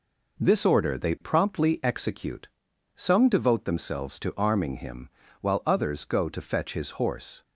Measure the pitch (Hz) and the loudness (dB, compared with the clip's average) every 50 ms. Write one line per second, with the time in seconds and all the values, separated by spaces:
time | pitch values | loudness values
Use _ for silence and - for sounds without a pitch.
0 | _ _ _ _ _ _ _ - 110 139 214 202 - 196 151 110 82 76 67 65 | _ _ _ _ _ _ _ 0 2 4 4 4 4 4 4 4 4 2 -2 0
1 | - 82 82 - _ - - 160 190 202 - - 156 160 160 - - 123 - - | 0 -2 -2 -2 _ 0 2 2 2 2 0 0 2 2 2 2 -2 -2 -2 -2
2 | - 110 95 - - 73 60 - - - _ _ _ _ _ _ _ _ _ - | -6 -6 -6 -4 -8 -8 -8 -8 -16 -20 _ _ _ _ _ _ _ _ _ -8
3 | - - 180 208 254 247 208 156 107 127 117 107 _ - 87 85 - - 80 69 | 0 2 4 6 6 4 4 4 4 2 2 2 _ -2 -2 -2 -2 -4 -4 -4
4 | 69 69 - - - 90 - - 101 107 110 104 85 69 67 65 - 64 60 62 | -4 -8 -10 -6 -6 -6 -2 0 0 2 2 2 0 -2 -4 -6 -8 -10 -10 -10
5 | 64 - _ _ _ - _ _ - 98 98 98 - - 185 95 107 76 73 73 | -14 -16 _ _ _ -20 _ _ -2 -2 -2 0 0 0 0 0 0 -2 -4 -6
6 | - _ - 104 87 78 - 92 - - - 90 80 - - 87 73 - - - | -4 _ -2 0 0 -2 -4 -8 -6 -4 -4 -4 -4 -4 -6 -6 -6 -6 -4 -4
7 | 127 98 64 57 - - - - _ _ _ | -4 -4 -4 -6 -12 -16 -18 -20 _ _ _